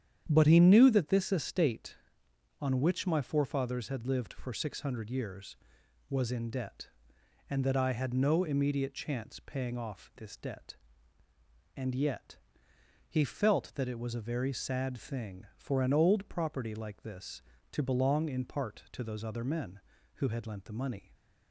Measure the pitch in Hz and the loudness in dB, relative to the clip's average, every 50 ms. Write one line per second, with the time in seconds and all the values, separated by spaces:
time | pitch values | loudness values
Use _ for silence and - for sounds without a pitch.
0 | _ _ _ _ _ - 151 156 151 147 165 170 175 180 196 226 254 269 208 208 | _ _ _ _ _ 2 4 6 8 8 10 10 10 10 10 10 10 10 8 4
1 | 160 - 190 196 185 - 196 160 - - - - 170 131 113 - - - - _ | 2 4 0 0 2 0 -2 -2 -2 -4 0 2 2 2 0 -4 -12 -18 -20 _
2 | _ _ _ _ _ _ _ _ _ _ _ _ 147 135 131 127 127 135 131 - | _ _ _ _ _ _ _ _ _ _ _ _ -2 -2 0 2 2 0 0 0
3 | - 185 165 151 131 - - 151 143 - - 139 127 117 127 123 117 - 135 123 | -2 0 0 0 -2 0 0 0 0 0 -2 -2 -2 -2 -4 -6 -4 -6 -8 -6
4 | 113 127 135 127 117 - - - - 127 117 - - 143 - - - 143 127 113 | -2 -2 -2 -2 -2 -4 -10 -10 -8 -8 -6 -6 -6 -6 -6 -6 -6 -4 -4 -4
5 | 107 107 127 131 117 98 92 98 101 - - _ _ _ - _ _ _ _ _ | -6 -4 -4 -4 -4 -4 -8 -12 -14 -16 -20 _ _ _ -20 _ _ _ _ _
6 | _ _ 135 131 127 110 123 117 117 117 117 131 110 95 - - - - _ _ | _ _ -2 -2 -2 -2 -2 -4 -4 -4 -4 -6 -6 -8 -10 -16 -20 -20 _ _
7 | - - - _ _ _ _ _ _ - 139 139 127 135 131 135 131 131 123 113 | -20 -20 -20 _ _ _ _ _ _ -4 -2 0 0 2 2 2 0 0 0 -2
8 | 131 127 123 127 131 143 156 175 185 156 143 143 143 143 143 139 135 135 _ - | -2 0 0 2 2 4 2 2 2 0 0 2 2 2 0 0 -2 -4 _ -10
9 | - - 143 120 104 - - - _ - - 139 127 123 120 120 117 110 101 - | -6 -6 -6 -6 -6 -10 -16 -18 _ -8 -6 -6 -4 -4 -4 -6 -6 -6 -8 -10
10 | - - _ - 110 104 - _ - 131 107 - - - - _ _ - - _ | -16 -20 _ -14 -14 -14 -14 _ -8 -8 -8 -8 -14 -20 -20 _ _ -20 -20 _
11 | _ _ _ _ _ _ _ _ _ _ _ - _ _ _ 139 131 131 123 127 | _ _ _ _ _ _ _ _ _ _ _ -20 _ _ _ -6 -4 -4 -2 0
12 | 143 147 117 - _ - - - _ _ _ _ _ _ _ _ _ _ _ _ | -2 -2 -2 -4 _ -20 -20 -20 _ _ _ _ _ _ _ _ _ _ _ _
13 | _ _ - 156 151 - - - 202 214 196 139 - - _ - 131 123 123 117 | _ _ 0 0 0 0 -2 0 2 2 2 2 -2 -6 _ -4 -4 -4 -4 -4
14 | 120 120 110 120 104 117 120 123 127 135 127 - - - 131 127 131 135 127 117 | -4 -4 -4 -4 -4 -4 -2 -2 -2 -2 -4 -6 -6 -4 -4 -2 -2 -4 -6 -8
15 | - - 139 131 113 101 92 92 92 - _ _ - - 139 131 131 127 139 151 | -8 -8 -6 -6 -6 -8 -10 -14 -16 -18 _ _ -6 -2 0 2 2 2 4 4
16 | 160 175 208 196 - _ - 175 165 156 - 139 117 113 107 110 110 107 104 - | 4 4 4 2 -2 _ -6 -4 -4 -4 -4 -6 -6 -6 -6 -6 -8 -8 -10 -10
17 | _ 113 98 92 - - - - _ - - _ _ _ - - 131 127 127 123 | _ -12 -10 -10 -12 -14 -16 -16 _ -20 -20 _ _ _ -4 -4 0 0 2 2
18 | 131 135 143 151 160 156 131 127 127 - - 143 131 107 - - - - - - | 2 2 2 2 0 0 -2 -4 -4 -4 -4 -4 -4 -4 -8 -14 -20 -14 -10 -8
19 | 120 110 107 107 110 113 107 117 117 131 156 165 123 87 98 101 _ _ _ _ | -6 -6 -4 -4 -6 -4 -4 -4 -4 -2 -2 -4 -4 -8 -12 -16 _ _ _ _
20 | _ _ _ - 143 120 110 120 - 110 104 101 - - 107 117 131 135 113 90 | _ _ _ -2 -2 -2 -2 -4 -4 -6 -8 -8 -8 -8 -6 -4 -4 -4 -4 -6
21 | - - - _ _ _ _ _ _ _ | -10 -18 -20 _ _ _ _ _ _ _